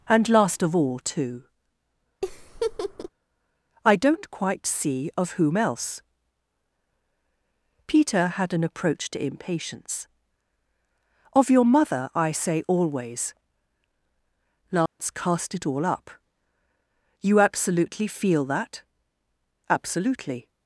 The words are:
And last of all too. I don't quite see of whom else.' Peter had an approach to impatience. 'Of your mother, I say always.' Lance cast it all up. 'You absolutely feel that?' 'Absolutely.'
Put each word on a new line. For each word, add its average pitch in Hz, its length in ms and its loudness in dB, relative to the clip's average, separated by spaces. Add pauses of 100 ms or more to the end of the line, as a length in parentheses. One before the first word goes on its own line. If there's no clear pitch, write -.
And 226 200 4
last 214 360 4
of 170 120 0
all 131 240 2
too. 123 460 -6 (2500)
I 208 120 6
don't 302 340 0
quite - 360 -4
see 139 500 -4
of 180 160 -2
whom 156 240 2
else.' 180 440 -4 (1900)
Peter 220 420 2
had 180 240 -4
an 165 120 0
approach - 460 -2
to - 160 -6
impatience. - 840 -8 (1200)
'Of 269 180 6
your 254 140 6
mother, 240 500 4
I 160 160 2
say 160 360 -2
always.' 143 680 -2 (1400)
Lance - 380 -2
cast - 440 -4
it 175 120 -6
all 139 180 -2
up. - 260 -4 (1120)
'You 208 180 4
absolutely 202 680 0
feel 160 380 0
that?' 156 360 -6 (840)
'Absolutely.' 170 800 -4 (160)